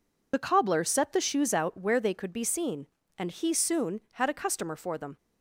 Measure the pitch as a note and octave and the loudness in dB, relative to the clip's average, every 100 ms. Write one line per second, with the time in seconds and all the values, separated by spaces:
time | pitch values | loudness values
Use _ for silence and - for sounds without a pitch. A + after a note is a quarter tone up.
0 | _ _ _ C4+ - F#4+ A3 D#3+ E3+ - | _ _ _ -4 4 4 4 2 2 2
1 | D4+ F#4 - C#4 C#4 F3 E3 - F#3+ B3 | 2 0 0 0 2 2 0 -2 0 2
2 | G#3+ F3+ F#3+ G3 A#3 - D#4+ D3+ C#3 _ | 2 -2 -6 -4 -2 -2 -2 -4 -10 _
3 | _ - F3 - E4 D#4+ - E4 F#3 G#3 | _ -6 -6 -2 0 0 2 0 0 -4
4 | _ - C4 D4 G4 - E3+ D#3 F3+ D#3 | _ -2 -2 -2 -4 -2 -4 -6 -6 -6
5 | D3 D3+ _ _ | -8 -14 _ _